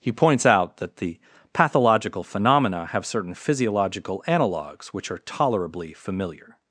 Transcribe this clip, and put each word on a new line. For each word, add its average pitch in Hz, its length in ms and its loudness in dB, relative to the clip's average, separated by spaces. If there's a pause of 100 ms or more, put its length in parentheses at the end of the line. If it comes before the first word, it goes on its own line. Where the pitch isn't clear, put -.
He 123 100 -2
points 139 360 2
out 95 300 4
that - 200 -10
the 85 220 -6 (340)
pathological 117 680 2
phenomena 101 640 0
have - 180 -4
certain 90 300 -6
physiological 101 880 -2
analogues 90 640 -2
which - 240 -8
are 87 80 -8
tolerably 87 720 -4
familiar. 92 640 -8 (120)